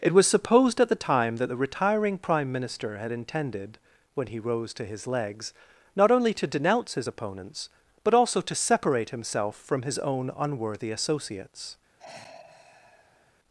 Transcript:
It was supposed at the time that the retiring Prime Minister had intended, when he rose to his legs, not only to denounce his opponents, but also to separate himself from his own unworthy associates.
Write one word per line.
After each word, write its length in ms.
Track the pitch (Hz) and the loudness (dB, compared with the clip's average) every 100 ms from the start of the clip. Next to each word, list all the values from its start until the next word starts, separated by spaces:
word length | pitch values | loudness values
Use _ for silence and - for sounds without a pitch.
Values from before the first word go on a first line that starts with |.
It 120 | - | 6
was 140 | 180 185 | 6 6
supposed 540 | - - 240 262 - | 2 6 6 6 4
at 80 | 233 | 2
the 60 | |
time 420 | - - 135 113 117 | 2 2 2 2 0
that 100 | 123 | -2
the 100 | 127 | -2
retiring 600 | 135 - 196 214 208 185 | -4 0 0 2 0 -2
Prime 340 | - 160 135 | 0 0 0
Minister 460 | 127 123 - 113 101 | -4 -6 -6 -8 -6
had 140 | 113 | -6
intended, 680 | 120 117 156 143 104 101 110 _ _ _ | -6 -6 -4 -4 -6 -10 -16 _ _ _
when 120 | - 113 | -8 -6
he 120 | 113 | -6
rose 340 | 113 117 113 | -2 -2 -4
to 120 | - | -8
his 200 | 104 104 | -10 -8
legs, 480 | - 127 104 107 - _ - _ _ | -4 -2 -2 -6 -12 _ -20 _ _
not 140 | 190 208 | 4 6
only 240 | 247 233 | 6 4
to 140 | 190 151 | 0 -2
denounce 480 | 151 160 233 214 | 0 2 2 0
his 120 | - 120 | -6 -6
opponents, 640 | - 104 95 92 - - _ _ _ | -6 -8 -8 -12 -12 -14 _ _ _
but 120 | - | 4
also 260 | 233 240 196 | 6 4 0
to 160 | - 160 | -2 -4
separate 540 | - 226 180 127 110 | 2 2 4 0 -2
himself 480 | 120 110 120 104 - | -8 -4 -2 -2 -4
from 240 | - 135 | -4 -2
his 160 | 127 127 | -2 -4
own 340 | - 131 131 - | -2 -2 -4 -4
unworthy 520 | 147 135 110 104 110 | -4 -2 -4 -4 -6
associates. 840 | 110 - 151 - 98 - - - - _ _ - - - - - - - - - _ _ _ _ _ _ | -4 -2 -2 -4 -10 -12 -16 -16 -16 _ _ -20 -18 -18 -20 -20 -20 -20 -20 -20 _ _ _ _ _ _